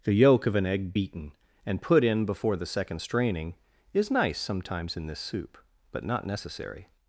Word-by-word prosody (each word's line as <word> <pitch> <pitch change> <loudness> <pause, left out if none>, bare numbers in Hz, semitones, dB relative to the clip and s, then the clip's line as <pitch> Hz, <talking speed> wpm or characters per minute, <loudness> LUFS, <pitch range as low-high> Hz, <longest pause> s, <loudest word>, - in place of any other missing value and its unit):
The 105 - +2
yolk 130 +3 +8
of 115 -3 +1
an 100 -2 +3
egg 95 -1 -2
beaten 85 -7 -4 0.3
and 95 - -3
put 160 -7 +6
in 110 -1 +3
before 100 0 -1
the 90 0 -6
second 80 0 -4
straining 90 -7 -1 0.4
is 205 +4 +1
nice 255 -3 +2
sometimes 90 -4 -5
in 80 -2 -7
this 75 - -9
soup, - - -7 0.3
but - - -7
not - - -3
necessary. 100 0 -8
100 Hz, 185 wpm, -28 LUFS, 90-115 Hz, 0.4 s, yolk